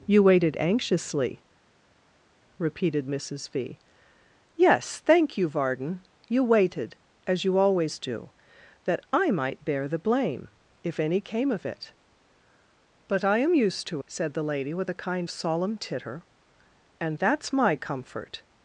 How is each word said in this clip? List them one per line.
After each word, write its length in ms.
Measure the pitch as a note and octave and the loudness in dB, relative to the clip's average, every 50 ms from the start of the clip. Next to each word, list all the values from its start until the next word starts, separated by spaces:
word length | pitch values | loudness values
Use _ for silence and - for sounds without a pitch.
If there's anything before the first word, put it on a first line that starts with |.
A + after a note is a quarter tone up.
| - | 2
'You 160 | - G3+ G#3 G3 | 6 6 8 8
waited 340 | F#3+ F#3 F3+ E3+ D#3+ C#3+ | 8 8 6 4 2 0
anxiously,' 840 | - D3+ E3 G3+ B3+ - - F#3+ E3 - - - D3 C3 A2 - - _ _ _ _ _ _ _ _ _ _ _ _ _ _ _ _ _ _ _ _ _ _ _ - | 0 0 0 0 0 0 0 -2 -2 -2 -4 -2 -2 -2 -2 -4 -10 _ _ _ _ _ _ _ _ _ _ _ _ _ _ _ _ _ _ _ _ _ _ _ -4
repeated 480 | F3+ D#3 - - F#3 E3 C#3+ D3 C3+ | -4 -4 -2 -2 -2 0 0 -2 -2
Missus 420 | C3 C#3+ C#3 - - C#3+ C#3 - - | -2 -6 -6 -6 -8 -10 -10 -12 -6
V. 300 | - C#3 A#2+ - - _ _ _ _ _ _ _ _ _ _ _ _ _ _ _ _ | -6 -6 -6 -6 -10 _ _ _ _ _ _ _ _ _ _ _ _ _ _ _ _
'Yes! 460 | - F4+ E4+ G3 A#2+ - - - - | 4 6 6 6 4 2 -8 -14 -6
Thank 360 | _ - D#4 F4 D#4+ C#4+ - | _ 4 6 6 6 2 0
you, 100 | G#3 F#3 | -2 -2
Varden. 540 | D#3 C#3+ D3+ C3+ C3 B2+ B2+ C3 D3+ F#3 F3+ _ _ _ _ _ | -2 0 0 0 0 -2 -2 -4 -8 -8 -8 _ _ _ _ _
You 160 | _ A#3 B3+ | _ 0 0
waited, 540 | C4+ A3+ A3+ G#3+ F#3+ F3+ - D#3+ A#2 - - _ _ _ _ _ _ | 4 4 4 4 4 2 0 -6 -8 -8 -10 _ _ _ _ _ _
as 180 | - F#3 F3 - | -2 -2 0 0
you 140 | F#3+ F#3 F#3+ | 0 2 4
always 400 | G3 G3+ G3 F3+ E3 D3+ - - | 4 4 2 2 0 -2 -4 -8
do, 320 | - C3 A#2 - - - _ _ _ _ - - - - - _ _ | -8 -8 -8 -8 -8 -14 _ _ _ _ -20 -20 -20 -20 -20 _ _
that 140 | - F3 - - _ | -2 -2 -2 -2 _
I 180 | - C#4+ G4 E4 | 0 0 2 2
might 340 | G#3+ D#3 C3 C3 C3+ _ - | 0 0 0 -2 -4 _ -4
bear 240 | E3 C#3+ C3+ C#3 C#3+ | -4 -2 -2 -2 -4
the 100 | D#3+ D#3+ | -6 -4
blame, 500 | - G#3+ A#3 C4+ C4 F3 B2+ - - - _ _ _ _ _ _ | -2 0 0 0 0 -2 -4 -6 -12 -16 _ _ _ _ _ _
if 160 | - E3+ D#3 - | -8 -6 -4 -2
any 220 | D#3 D#3 E3+ G3+ | -2 0 0 -2
came 320 | - - G#3+ A3 C4 C#4+ | -2 -4 -6 -4 -2 -2
of 140 | A#3 F3+ - | -2 -4 -6
it. 260 | B2 - _ - - _ _ _ _ _ _ _ _ _ _ _ _ _ _ _ _ _ _ _ _ _ _ _ - | -10 -10 _ -16 -20 _ _ _ _ _ _ _ _ _ _ _ _ _ _ _ _ _ _ _ _ _ _ _ -2
But 160 | G3 F#3 G3 | -2 0 2
I 140 | G3 G3+ A3+ | 2 2 2
am 160 | C4 E4 F4+ | 2 2 4
used 320 | D4 A3+ F#3+ - - - - | 4 4 2 0 -4 -8 -6
to,' 160 | E3+ C#3+ - | -8 -8 -8
said 280 | _ - - E3+ D#3 C3+ | _ -6 -4 -4 -2 -2
the 100 | D#3+ D#3 | -4 -4
lady 300 | D3+ D3 C#3 C3+ C#3 D#3+ | -2 -2 -4 -4 -4 -4
with 160 | F3+ F#3+ F#3 | -4 -4 -6
a 120 | F3 - | -6 -6
kind 280 | - F#3 F3+ F3+ F3 E3+ | -6 -4 -4 -4 -4 -6
solemn 480 | - - - E3+ D#3+ E3 F3+ G3+ A3+ | -8 -6 -2 -2 0 0 -2 -2 -4
titter, 460 | G#3 - - D#3+ B2 - A2+ A#2+ E3 _ _ _ _ _ _ _ _ _ _ _ _ _ _ _ _ | -6 -8 -8 -8 -8 -6 -8 -12 -12 _ _ _ _ _ _ _ _ _ _ _ _ _ _ _ _
'and 180 | E3+ D#3+ D#3 D3+ | -4 -4 -2 0
that's 320 | F#3 G#3 C#4 D4+ - - | 0 0 0 0 -4 -4
my 240 | - C4+ B3 G3 D#3 | 0 2 2 2 2
comfort! 680 | D3 - - D3 C3 B2+ - - G#2+ F2 - - - _ _ _ _ | 0 -4 -8 -8 -8 -8 -10 -10 -12 -10 -10 -16 -18 _ _ _ _